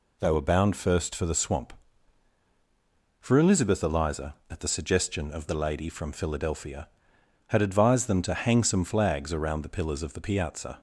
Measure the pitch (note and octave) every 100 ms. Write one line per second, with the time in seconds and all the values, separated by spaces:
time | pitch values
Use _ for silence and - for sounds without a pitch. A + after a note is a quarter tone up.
0 | _ _ F2+ D#2 D2 F2 G2+ F2+ G2 F2
1 | - - F2 D#2+ - D#2 A#1+ - _ _
2 | _ _ _ _ _ _ _ _ _ _
3 | _ _ - C3 E3+ F#3+ G#2 F#2+ D#2+ D#2+
4 | D#2 C#2+ C#2+ - _ E2 - - D2+ F#2
5 | - - D2 D#2+ D2+ D#2+ D2+ D2+ E2 -
6 | D#2 - E2 D2 D#2+ D2+ D2+ C#2 - _
7 | _ _ _ _ _ A2+ G2+ G2 A2 B2+
8 | - F#2 F2 E2+ - A#2 A2 F#2+ F2+ G#2+
9 | G2+ C#2+ C#2+ E2 D#2 D#2 D2+ - D#2+ D2
10 | D#2 - F2+ G2 E2 - B1 B1+